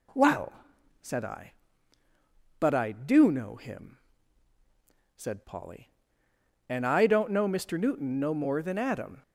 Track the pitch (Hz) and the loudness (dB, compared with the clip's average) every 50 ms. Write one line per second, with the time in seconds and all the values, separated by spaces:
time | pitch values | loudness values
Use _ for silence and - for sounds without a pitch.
0 | _ - - 262 269 294 294 107 - - - - - - _ _ _ _ _ _ | _ -8 2 4 4 4 4 2 -4 -10 -12 -20 -20 -20 _ _ _ _ _ _
1 | _ - 135 123 110 101 - - 87 - _ _ _ _ _ _ _ _ _ _ | _ -6 -6 -4 -4 -6 -10 -12 -14 -20 _ _ _ _ _ _ _ _ _ _
2 | _ _ _ _ _ _ _ - _ _ _ _ 160 151 143 131 113 107 104 110 | _ _ _ _ _ _ _ -20 _ _ _ _ 2 2 2 2 0 -2 -6 -10
3 | 131 147 254 302 311 202 143 131 113 101 117 - - 117 101 - - - - _ | -2 4 8 8 8 8 6 0 -6 -8 -14 -14 -12 -14 -14 -14 -16 -20 -20 _
4 | _ _ _ _ _ _ _ _ _ _ _ _ _ _ _ _ _ _ _ _ | _ _ _ _ _ _ _ _ _ _ _ _ _ _ _ _ _ _ _ _
5 | _ _ _ - - 120 107 98 _ - - 92 90 87 90 - - _ _ _ | _ _ _ -10 -8 -8 -8 -8 _ -14 -12 -12 -12 -12 -16 -18 -20 _ _ _
6 | _ _ _ _ _ _ _ _ _ _ _ _ _ - 127 127 123 123 143 175 | _ _ _ _ _ _ _ _ _ _ _ _ _ -8 -6 -4 0 0 4 4
7 | 220 214 214 214 214 - 196 202 208 202 190 185 - - 180 165 196 269 277 - | 4 4 4 2 2 0 0 0 0 0 -2 -4 -4 -4 -4 -2 0 -2 -2 -2
8 | - 131 127 135 139 151 156 151 143 139 139 151 160 180 185 202 240 269 214 143 | -4 -4 -2 -2 -2 -2 -2 -2 -2 -2 -2 -2 -4 -4 -4 -4 -2 -2 -4 -4
9 | - 92 87 - _ _ | -6 -10 -12 -20 _ _